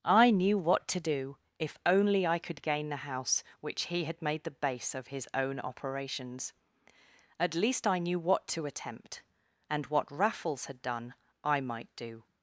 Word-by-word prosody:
I 235 +3 +9
knew 200 0 +5
what 180 -2 +3
to 180 - +2
do 140 -5 -2 0.2
if 155 -2 -4
only 195 +1 +5
I 170 0 +3
could 165 -3 -8
gain 150 -1 0
the 145 - -3
house 130 -2 +1 0.2
which - - -3
he 175 -1 -1
had 165 +2 -6
made 155 0 -1
the 165 - -5
base 135 -3 -2
of 130 -2 -7
his 135 -2 -6
own 135 0 0
operations; 135 -1 -5 0.9
at 175 -1 +2
least 225 +10 +2
I 190 -3 +4
knew 175 +1 0
what 180 +3 +2
to 165 -2 -1
attempt, 145 - -8 0.5
and 150 -1 -1
what 150 +1 +1
Raffles 165 - 0
had 130 -2 -11
done 120 0 -5 0.3
I 145 -1 +3
might 120 -3 -7
do. 115 -1 -10
150 Hz, 180 wpm, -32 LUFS, 135-175 Hz, 0.9 s, I